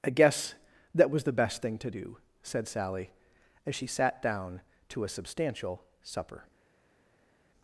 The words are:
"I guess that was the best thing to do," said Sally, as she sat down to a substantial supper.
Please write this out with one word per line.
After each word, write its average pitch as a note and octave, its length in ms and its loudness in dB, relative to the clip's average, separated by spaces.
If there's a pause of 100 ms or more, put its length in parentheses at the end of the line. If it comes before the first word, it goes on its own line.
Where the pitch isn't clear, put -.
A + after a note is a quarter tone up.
"I - 60 0
guess C#3+ 460 6 (400)
that E3 160 8
was C#3+ 140 0
the D3 60 2
best A#2 300 0
thing A2 180 -4
to B2 120 -6
do," A2 280 -10 (240)
said A2+ 260 -4
Sally, F#2+ 440 -4 (540)
as C#3+ 100 -4
she B2+ 140 -6
sat - 340 0
down F#2+ 400 -2 (280)
to A2 140 -4
a G2 40 -2
substantial G2 760 -4 (180)
supper. - 440 -10 (1160)